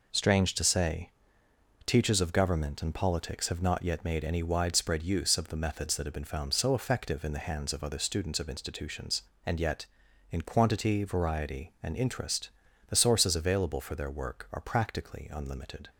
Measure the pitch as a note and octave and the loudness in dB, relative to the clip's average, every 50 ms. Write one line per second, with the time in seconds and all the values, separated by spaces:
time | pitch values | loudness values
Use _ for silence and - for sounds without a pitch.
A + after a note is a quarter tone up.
0 | _ _ - - - G#2+ G2+ G2 F#2 F2 - - E2 - - G2 F2 D#2+ D#2+ E2 | _ _ -6 2 4 6 6 6 6 4 2 2 2 4 4 4 2 2 0 -2
1 | E2+ - _ _ _ _ _ _ _ _ _ _ _ _ _ _ - - - A#2+ | -6 -10 _ _ _ _ _ _ _ _ _ _ _ _ _ _ -2 4 4 4
2 | A2 - A2 F#2+ F2+ E2 - G2 F#2+ F2+ F2+ D#2+ D2+ D2 C#2+ - - D#2+ D#2 - | 6 6 2 2 2 2 4 2 4 4 4 2 0 -2 -2 -2 -4 -4 -2 0
3 | F#2+ F#2 F2 E2 - - - - - - F2+ E2+ F#2 F2+ F2+ - - F2 E2 - | 2 2 2 2 -2 -4 -6 -6 -4 -4 -2 0 2 2 2 2 0 -2 -2 -2
4 | - E2+ D#2+ D#2+ D#2+ D2+ E2+ E2+ E2+ E2 E2+ E2+ F2 F2 - - - - E2 D#2 | -2 -2 -2 0 0 0 -2 -2 0 0 0 2 2 2 2 0 2 2 -2 0
5 | D#2+ F2+ G2 F2 C#2+ - - - D#2 - - D#2 D#2+ D#2 - - - D2 - - | 0 0 0 0 2 2 0 0 0 -4 -4 -2 -2 -4 -4 -4 -4 -4 -4 -4
6 | C#2+ D2 - - D2+ - - D#2 D2 C#2 - - - C3 C3+ A#2 - - - - | -4 -6 -6 -8 -8 -4 -4 -4 -2 -2 -2 0 2 2 2 0 2 0 -2 0
7 | - - D2+ D2 - D#2 D2 C#2 - - D#2+ D2+ C#2+ C#2+ - - D2 D2 D2 D#2 | 0 -4 -4 -2 -2 -4 -4 -4 -4 -4 -4 -2 -2 -4 -4 -4 -4 -6 -4 -4
8 | - - - G#2+ F2 E2 D2 - - D2+ D#2 - - - - - D#2 D2+ - - | -4 -2 -2 -2 -2 -2 -4 -4 -4 -4 -8 -8 -8 -10 -8 -8 -8 -8 -8 -10
9 | - D#2+ - - - _ _ _ _ F2 F2 D#2+ E2 D#2 C#2+ - - - _ _ | -6 -4 -4 -4 -4 _ _ _ _ -2 0 0 0 0 0 -2 -8 -16 _ _
10 | - - - - _ - - E2+ - - - A#2 A2+ A2 A2 - - A2 G#2 G2+ | -20 -20 -20 -20 _ -6 -6 -4 -4 2 4 4 6 6 4 0 2 0 0 0
11 | G2+ G2 - F2+ E2+ E2 D#2 D#2 D2+ - C#2 C2+ D#2 - _ _ - D#2+ D#2+ - | -2 0 0 0 2 2 0 -2 -2 -4 -6 -8 -10 -12 _ _ -8 -6 -2 0
12 | B2+ B2 - - - - - - - - _ _ _ - _ _ - - - - | 0 0 0 -4 -4 -4 -4 -4 -4 -8 _ _ _ -20 _ _ -10 0 2 4
13 | - A#2+ A#2 G#2 - F#2+ E2+ E2 D#2+ F2+ F#2+ G2 F#2+ E2 - C2+ - - D#2+ D#2 | 6 6 6 6 4 4 2 2 2 2 2 4 2 0 -2 -4 -4 -6 -6 -4
14 | D2 C#2 C#2 C#2+ C2 B1 - - - - - - - - - A#2+ A2 - - - | -4 -4 -4 -6 -6 -6 -8 -10 -14 -10 -10 -10 -8 0 2 2 2 2 -2 -6
15 | - - - - C#2+ C#2+ C#2+ D2+ C#2+ C2+ C2+ B1+ C2+ - - - - - _ | -6 -6 -12 -12 -12 -8 -8 -6 -6 -6 -6 -8 -8 -10 -12 -14 -14 -16 _